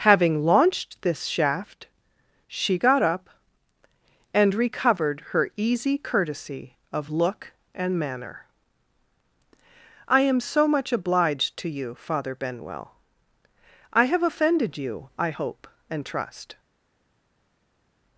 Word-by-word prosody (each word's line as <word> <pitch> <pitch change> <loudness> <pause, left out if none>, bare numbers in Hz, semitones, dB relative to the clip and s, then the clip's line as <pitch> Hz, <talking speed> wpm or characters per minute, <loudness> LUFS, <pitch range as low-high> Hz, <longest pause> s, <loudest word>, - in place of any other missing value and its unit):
Having 175 -7 +6
launched 280 - +4
this - - -1
shaft, - - -1 0.6
she 185 -3 -1
got 265 +5 +5
up, 175 +3 0 1.0
and 205 -1 +5
recovered 205 - +1
her - - +1
easy 240 +6 0
courtesy 150 - -4 0.2
of 150 0 -5
look 170 +6 -2 0.2
and 180 -1 -2
manner. 130 -5 -7 1.6
"I 265 +1 +6
am 265 -2 +3
so 300 +5 +2
much 290 -4 +1
obliged 180 - +1
to 175 - -5
you, 135 -6 -6
Father 140 -1 -5
Benwell. 125 -3 -9 1.0
I 235 +2 +6
have 345 +6 +1
offended 320 - +1
you, 135 0 -7
I 170 -1 -1
hope 155 - -7 0.2
and 150 -4 -6
trust?" - - -8
180 Hz, 110 wpm, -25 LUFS, 150-245 Hz, 1.6 s, Having